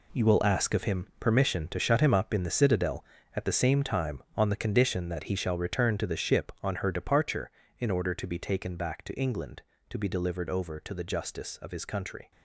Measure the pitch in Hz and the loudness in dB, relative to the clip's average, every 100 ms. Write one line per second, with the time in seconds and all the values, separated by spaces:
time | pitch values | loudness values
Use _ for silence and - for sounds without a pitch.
0 | _ 127 110 104 104 95 - 101 - 95 | _ 2 4 6 4 2 2 0 0 -4
1 | 90 _ 117 113 131 90 78 92 - 113 | -6 _ 2 4 4 0 -4 -4 2 4
2 | 147 98 98 104 87 - 143 104 82 67 | 6 4 4 0 0 2 4 4 2 -4
3 | _ - _ - - - 127 139 139 98 | _ -20 _ -4 -2 2 2 2 0 -2
4 | 78 71 - - 104 101 110 104 127 92 | -2 -6 -8 0 0 2 2 4 4 0
5 | 87 85 - 98 95 87 87 - 120 104 | -4 -6 -4 -2 0 -2 -2 0 0 0
6 | 98 82 - 117 - - 98 92 98 90 | -2 -2 2 0 0 -6 -4 -2 -2 -2
7 | - 143 - 82 - _ _ _ 117 92 | 0 0 0 -6 -8 _ _ _ -2 0
8 | 90 87 92 90 - 95 92 87 85 - | 0 -2 -4 -6 -2 -2 -2 -4 -6 -6
9 | - - 135 104 67 69 _ _ _ 107 | -10 -4 -2 -2 -6 -12 _ _ _ -4
10 | 98 90 90 90 87 92 85 78 - 90 | -2 0 -2 -2 -2 -2 -4 -8 -8 -8
11 | 85 87 - - - - - 82 - 104 | -4 -4 -4 -10 -12 -12 -10 -10 -6 -6
12 | 92 - - _ | -6 -12 -16 _